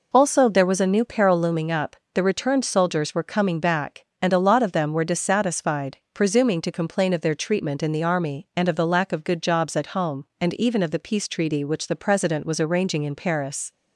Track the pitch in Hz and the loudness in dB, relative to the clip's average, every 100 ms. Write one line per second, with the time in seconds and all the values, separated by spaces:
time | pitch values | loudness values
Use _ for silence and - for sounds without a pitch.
0 | _ 247 285 - 247 190 185 185 190 208 | _ 2 4 4 4 4 2 2 2 2
1 | 240 - 196 175 170 165 160 160 147 - | 0 2 4 4 2 -2 -2 -2 -4 -10
2 | _ - 185 185 254 269 - 196 180 160 | _ 0 0 0 0 0 2 2 2 0
3 | 151 170 160 214 196 165 170 160 139 - | -2 -4 -4 -2 0 0 0 -2 -4 -12
4 | _ _ 185 180 190 240 220 170 151 156 | _ _ 0 2 4 4 2 0 0 -2
5 | 165 175 - 196 202 165 170 147 139 - | -2 -2 0 0 0 -4 -4 -4 -6 -12
6 | _ - 202 220 254 170 175 - 165 - | _ -2 2 4 2 0 -4 -4 -4 0
7 | 190 170 160 156 - 214 151 143 156 156 | 0 0 -2 -2 -2 -2 -2 -4 -2 -2
8 | 165 180 160 139 - - 180 165 165 175 | 0 0 -2 -6 -6 -2 0 2 2 0
9 | 190 160 - 170 - 170 160 156 147 196 | 0 -4 -2 -2 0 0 0 -2 -4 -4
10 | 175 139 - _ 175 - 233 226 165 160 | -4 -4 -10 _ -2 0 0 0 0 -2
11 | - 208 - - 160 147 143 156 - 170 | -4 -4 -4 -4 -2 -2 -2 -4 -4 -4
12 | - 202 175 156 160 160 156 175 185 156 | 0 0 0 -2 -4 -2 0 0 0 -2
13 | 147 143 190 156 139 - - _ _ | -4 -4 -4 -2 -4 -8 -12 _ _